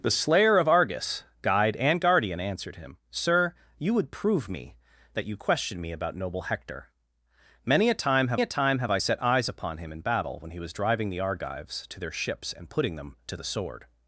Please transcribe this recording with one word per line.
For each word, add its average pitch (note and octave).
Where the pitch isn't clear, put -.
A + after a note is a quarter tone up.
The A#2+
slayer G3+
of D#3+
Argus, -
guide G#2
and D#3+
guardian, C#3+
answered F#2
him, C#2
"Sir, F3
you F3+
would G3
prove G3
me, C#2
that A2
you G2+
question B2+
me E2+
about E2
noble F#2
Hector. -
Many D#3+
a A#3+
time C3
have B2
a A#3+
time C3+
have A#2+
I G2
set G#2+
eyes B2+
upon E2
him E2
in D#2+
battle F2
when D#2+
he E2+
was E2
driving G#2+
the F2+
Argives D2+
to -
their E2+
ships -
and F2
putting A2+
them D2
to -
the -
sword. E2